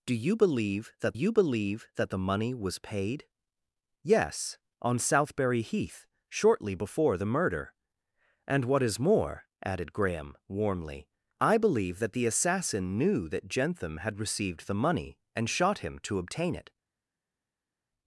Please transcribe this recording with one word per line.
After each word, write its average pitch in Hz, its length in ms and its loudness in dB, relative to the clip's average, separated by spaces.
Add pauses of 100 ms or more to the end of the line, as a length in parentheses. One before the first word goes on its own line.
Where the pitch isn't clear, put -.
'Do 123 100 0
you 131 200 0
believe 113 640 2
that 98 140 0
you 151 200 0
believe 117 640 2
that 110 140 -2
the 101 80 -2
money 101 360 0
was 98 260 -4
paid?' 107 460 -4 (760)
'Yes, 151 560 0 (240)
on 123 160 2
Southberry 131 640 2
Heath, - 460 -6 (220)
shortly 104 460 2
before 104 420 2
the 101 140 0
murder. 120 420 0 (720)
And 135 180 2
what 131 180 2
is 104 160 0
more,' 143 460 0 (180)
added 90 280 -4
Graham, 82 460 -4 (100)
warmly, 90 640 -4 (320)
'I 180 160 4
believe 107 420 2
that 110 140 -2
the 123 120 0
assassin 110 720 0
knew 139 300 2
that 92 220 -6
Jentham 127 480 -2
had 104 220 -6
received 101 480 -4
the 101 120 -2
money, 113 400 -2 (140)
and 110 160 -2
shot 185 300 0
him 73 200 -8
to - 180 -4
obtain 131 380 -4
it.' - 160 -16 (1400)